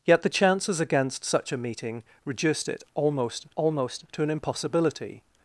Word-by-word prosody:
Yet 170 -1 +7
the 200 - +3
chances 190 -1 +3
against 135 -5 +1
such - - 0
a 140 - -2
meeting 115 -1 -7 0.2
reduced 150 +1 0
it - - -5
almost 145 -2 -1
almost 155 -2 -1
to - - -4
an 150 - +1
impossibility. 155 0 -1
150 Hz, 155 wpm, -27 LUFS, 130-165 Hz, 0.2 s, Yet